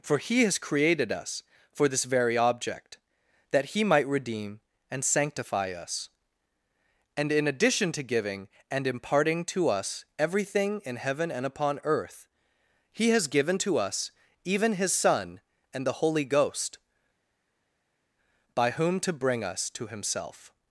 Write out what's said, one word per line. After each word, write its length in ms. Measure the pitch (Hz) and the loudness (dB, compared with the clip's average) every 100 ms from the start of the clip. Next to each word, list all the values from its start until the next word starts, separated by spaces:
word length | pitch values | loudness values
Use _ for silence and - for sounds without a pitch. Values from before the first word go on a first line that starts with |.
For 160 | - 147 | 0 0
He 240 | - 240 | 2 4
has 160 | 220 - | 4 2
created 540 | - 147 151 165 110 | 0 2 4 4 0
us 320 | 90 - - _ _ _ | -2 -6 -12 _ _ _
for 160 | - 147 | 0 2
this 160 | 131 | 2
very 340 | 127 131 120 117 | 2 2 4 4
object, 600 | 120 120 - 92 _ - _ _ _ _ _ | 4 2 -6 -8 _ -20 _ _ _ _ _
that 260 | 143 139 208 | 0 2 0
He 80 | |
might 240 | 214 151 135 | 4 4 4
redeem 520 | 139 120 110 104 107 _ _ _ | -2 -2 -6 -8 -12 _ _ _
and 140 | 131 | -4
sanctify 680 | - 151 147 143 120 101 95 | 0 2 0 -4 -4 -2 -2
us; 360 | 87 82 - - _ _ _ _ _ _ _ _ _ _ - | -6 -10 -10 -10 _ _ _ _ _ _ _ _ _ _ -4
and 160 | 147 | 2
in 120 | 151 147 | 2 2
addition 460 | 135 233 - 185 | 2 2 2 -2
to 100 | 151 | -2
giving 460 | 123 117 101 98 95 _ _ | -2 0 0 -6 -12 _ _
and 180 | 135 131 | -4 -2
imparting 560 | 123 - 143 156 165 | -4 0 2 2 0
to 240 | 175 190 156 | -4 0 0
us 380 | 101 98 - - - | 0 -4 -10 -14 -2
everything 640 | 160 196 190 202 202 208 131 | 0 0 0 0 0 -4 -8
in 100 | 120 | -6
heaven 340 | 131 139 170 | -4 -2 -4
and 160 | 127 131 | -4 -6
upon 360 | - 147 143 | -2 -2 -2
earth, 440 | 147 147 87 - - _ _ _ _ _ _ | -2 -2 -2 -16 -20 _ _ _ _ _ _
He 160 | - 226 | 0 2
has 180 | 226 147 | 2 2
given 300 | 143 143 190 | 2 2 0
to 180 | 208 139 | 0 0
us 340 | 98 - - _ _ _ 180 | 0 -4 -10 _ _ _ -4
even 280 | 196 226 | 0 0
His 200 | 185 190 | 0 -2
Son 480 | - 190 131 90 90 _ _ _ | 2 2 2 -4 -14 _ _ _
and 120 | 131 131 | -6 -4
the 140 | - | 0
Holy 240 | 160 156 | 0 0
Ghost, 540 | 131 143 120 - - - _ _ _ _ _ _ _ _ _ _ _ _ _ _ _ _ _ | 2 2 2 -2 -8 -10 _ _ _ _ _ _ _ _ _ _ _ _ _ _ _ _ _
by 180 | - 120 | 0 0
whom 280 | 120 165 185 | 2 0 0
to 140 | 185 | -4
bring 320 | 151 131 120 | -2 -2 0
us 260 | 98 92 - | -4 -6 -8
to 160 | - 110 | -8 -10
Himself. 680 | 110 92 98 80 - - _ _ | -8 -6 -6 -8 -16 -20 _ _